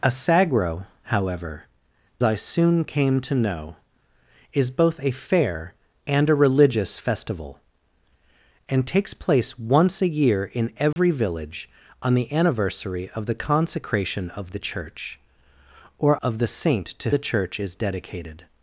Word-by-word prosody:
A -, -, +5 dB
Sagro, 130 Hz, -, +3 dB, 0.2 s
however, 90 Hz, -7 st, -4 dB, 0.6 s
I 110 Hz, -2 st, +3 dB
soon 170 Hz, +7 st, +3 dB
came 135 Hz, -3 st, +1 dB
to 135 Hz, +2 st, -3 dB
know, 85 Hz, -10 st, -2 dB, 0.8 s
is 135 Hz, -3 st, +1 dB
both 165 Hz, +3 st, +2 dB
a 140 Hz, -, +1 dB
fair 120 Hz, -, -1 dB, 0.3 s
and 145 Hz, +2 st, +3 dB
a 155 Hz, -, +6 dB
religious 135 Hz, -8 st, +4 dB
festival, 70 Hz, -4 st, -5 dB, 1.1 s
and 130 Hz, -1 st, +1 dB
takes 195 Hz, +8 st, 0 dB
place 130 Hz, -5 st, 0 dB
once 150 Hz, +12 st, +3 dB
a 185 Hz, -, +3 dB
year 125 Hz, -, +1 dB
in 115 Hz, -1 st, -2 dB
every 155 Hz, +5 st, +2 dB
village 85 Hz, -, -4 dB, 0.3 s
on 125 Hz, 0 st, +2 dB
the 125 Hz, +3 st, -1 dB
anniversary 100 Hz, -, -1 dB
of 110 Hz, -, -5 dB
the 115 Hz, -, -1 dB
consecration 120 Hz, -, -1 dB
of 95 Hz, -3 st, -10 dB
the -, -, -7 dB
church, -, -, -8 dB, 0.8 s
or 150 Hz, 0 st, +4 dB
of 120 Hz, -3 st, -2 dB
the 120 Hz, -1 st, 0 dB
saint -, -, 0 dB
to -, -, -5 dB
the 145 Hz, -, +2 dB
church 105 Hz, -8 st, -2 dB
is 95 Hz, -3 st, -4 dB
dedicated. 90 Hz, -5 st, -7 dB
125 Hz, 140 wpm, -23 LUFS, 95-145 Hz, 1.1 s, a